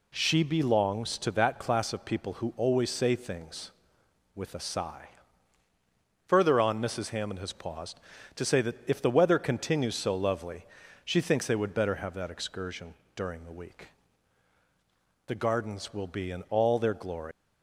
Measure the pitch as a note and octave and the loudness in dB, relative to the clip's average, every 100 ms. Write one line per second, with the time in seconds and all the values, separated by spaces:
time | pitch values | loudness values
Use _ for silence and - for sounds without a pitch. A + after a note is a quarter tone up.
0 | _ - - D#3+ D3 D#3+ C3 G#2+ G2 G#2 | _ -2 2 2 4 2 6 6 4 0
1 | A#2 - - G#2+ A#2 C3 - A2+ - G#2+ | -4 -4 -2 2 2 0 0 0 0 -8
2 | - A2+ G2+ F2+ A#2 - B2 B2+ A#2+ - | -4 -4 -4 -6 -6 0 2 2 0 0
3 | B2 A#2+ - F2 E2 - - _ _ _ | 0 0 -4 -12 -12 -14 -16 _ _ _
4 | _ _ _ G2 F#2+ F#2 - G2+ E2 - | _ _ _ -12 -10 -8 -6 -4 -6 -10
5 | - - _ _ _ _ _ _ _ _ | -20 -20 _ _ _ _ _ _ _ _
6 | _ _ _ F#3 E3 B2+ A2 A2 A#2 - | _ _ _ 6 6 6 4 2 -2 -4
7 | G#2+ A2 G#2 F#2 F#2+ - F2+ D#2+ E2+ - | -4 -4 -4 -6 -10 -10 -10 -10 -12 -14
8 | - - - - C3 C3+ A#2 - - C3+ | -20 -20 -20 -6 2 4 2 -4 -2 2
9 | B2+ B2+ F3 E3+ - A#2 - D#3+ A#2+ - | 4 6 6 4 2 -2 0 0 0 0
10 | G#2+ F#2 G2 F#2 F2 E2+ - - - - | -2 2 0 0 -4 -12 -14 -20 -20 -18
11 | - F3 - C#3+ - A2 G#2 G#2 G2+ F#2 | -2 -2 2 0 2 0 0 0 0 0
12 | G2 F#2 F2 E2+ - - F#2 F2 E2+ D#2 | -6 -6 -8 -8 -10 -8 -10 -10 -14 -18
13 | _ - F#2 E2 E2+ E2+ F2 - - _ | _ -8 -8 -8 -14 -14 -16 -18 -20 _
14 | _ _ _ _ _ _ _ _ _ _ | _ _ _ _ _ _ _ _ _ _
15 | _ _ - A#2 A#2 A#2 G#2+ G2 - G#2 | _ _ -8 -2 2 0 -2 -8 -8 -8
16 | F#2+ G2 F#2 F2+ - G#2+ A2+ A#2+ A2+ G2 | -6 -4 -4 -6 0 2 4 4 0 -2
17 | F#2 E2 D#2+ - _ _ | -6 -8 -10 -14 _ _